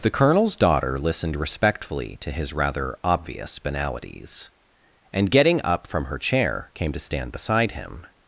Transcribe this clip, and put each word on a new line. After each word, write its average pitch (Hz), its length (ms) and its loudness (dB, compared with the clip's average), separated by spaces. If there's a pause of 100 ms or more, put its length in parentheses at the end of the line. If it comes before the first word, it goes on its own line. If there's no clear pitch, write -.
The 113 80 2
colonel's 185 460 4
daughter 67 420 4
listened 78 380 0
respectfully 73 840 -2
to - 100 -6
his 71 220 -4
rather 69 500 -2
obvious 80 560 -2
banalities 69 920 -6 (640)
and 98 160 2
getting 147 340 6
up 85 220 0
from 76 200 -2
her 67 120 -6
chair 69 560 -2
came 78 200 -4
to 73 80 -4
stand 64 320 -4
beside 110 400 0
him. - 340 -12 (200)